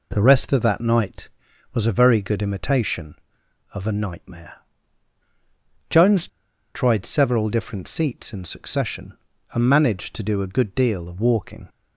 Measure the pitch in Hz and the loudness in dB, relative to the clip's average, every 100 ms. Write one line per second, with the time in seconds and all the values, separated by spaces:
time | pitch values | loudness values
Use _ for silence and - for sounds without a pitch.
0 | _ 107 110 139 - 131 110 101 117 117 | _ 2 6 6 4 0 0 0 2 2
1 | 107 - - _ _ _ _ 120 110 98 | 0 -8 -18 _ _ _ _ -2 0 4
2 | 123 113 98 101 101 98 - 135 110 - | 4 4 0 -2 -2 -4 0 0 0 -6
3 | 78 - _ _ _ _ _ 98 101 104 | -10 -18 _ _ _ _ _ -6 -4 -2
4 | 104 87 - 87 82 - _ _ _ _ | -4 -6 -14 -16 -16 -20 _ _ _ _
5 | _ _ _ _ _ _ _ _ _ 160 | _ _ _ _ _ _ _ _ _ 4
6 | 196 202 - _ _ _ _ - 123 110 | 6 4 -2 _ _ _ _ -2 0 0
7 | - - 135 120 107 110 - 98 90 - | 0 0 2 2 0 -2 -4 -8 -6 -2
8 | 160 - - 98 90 - - 139 127 - | -2 -4 -8 -6 -8 -8 -4 -4 -4 -6
9 | - - _ _ _ 117 120 143 139 95 | -12 -18 _ _ _ 0 2 4 2 0
10 | - - 107 101 95 113 110 - 127 95 | -6 -6 -2 -2 -2 -2 0 0 0 0
11 | 85 87 117 113 - 85 85 _ _ | -6 -2 0 0 -2 -16 -18 _ _